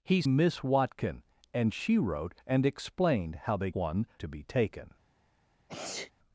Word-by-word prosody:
He 185 -2 +3
Miss 150 +6 +4
Watkin, 135 - +1 0.3
and 115 -2 +2
she 225 - +3
wrote - - -2
and 130 +1 +3
explained 135 - +1
how 105 -2 0
they 95 0 -3
one 95 +4 -1
to 85 - -9
be 75 0 -12
taken. - - -2
130 Hz, 130 wpm, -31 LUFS, 95-140 Hz, 0.3 s, Miss